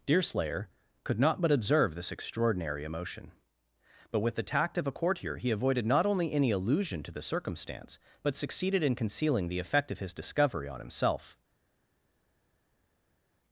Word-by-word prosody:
Deerslayer 170 +5 +1 0.3
could - - -2
not 160 +6 +3
but 165 -3 +3
observe 120 - +3
this 85 0 0
extraordinary 90 -11 -2
emotion; 80 +3 -7 0.8
but 110 - 0
with 115 +1 0
the 115 - -2
tact 150 - 0
of - - -3
a - - 0
courtier, 175 +6 -2
he 125 - -1
avoided 125 +2 +1
not 145 - +4
only 180 -6 +1
any 140 -3 +3
allusion 110 - 0
to - - -9
the - - -9
circumstance, - - -4 0.2
but 145 -2 0
succeeded 190 +3 +3
in 140 -5 +2
concealing 115 - +1
the 90 +1 -3
effect 145 - +1
of - - -6
his 95 -3 -5
discovery 130 - +1
on 70 -3 -9
himself. - - -1
125 Hz, 155 wpm, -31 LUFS, 95-150 Hz, 0.8 s, not